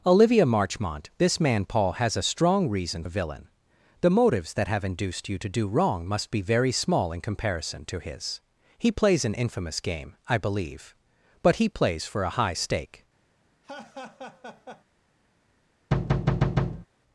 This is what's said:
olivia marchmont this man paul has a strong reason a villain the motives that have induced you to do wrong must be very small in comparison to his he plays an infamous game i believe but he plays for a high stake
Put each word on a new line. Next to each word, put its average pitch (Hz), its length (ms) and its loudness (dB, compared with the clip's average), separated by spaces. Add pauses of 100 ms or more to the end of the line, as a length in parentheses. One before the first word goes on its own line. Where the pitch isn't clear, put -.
olivia 208 440 8
marchmont 98 720 -2
this 175 200 2
man 120 240 2
paul 98 300 2
has 117 240 -2
a 95 60 -2
strong 175 460 2
reason 87 340 -4
a - 60 -8
villain 85 400 -6 (540)
the 175 80 6
motives 190 440 2
that 104 140 0
have 104 160 -2
induced 92 440 -4
you 98 80 -4
to 98 120 -6
do 107 180 -2
wrong 107 400 0
must 104 240 -4
be 107 120 -2
very 117 280 2
small 120 400 0
in 87 100 -6
comparison 92 680 -6
to - 120 -6
his - 420 -10 (380)
he 233 140 2
plays 196 320 4
an 107 100 0
infamous 104 460 -4
game 76 340 -8 (140)
i 120 100 2
believe 95 560 -4 (480)
but 175 140 6
he 226 120 2
plays 90 380 -2
for 104 160 -4
a 87 160 -2
high 104 160 0
stake - 500 -6 (4000)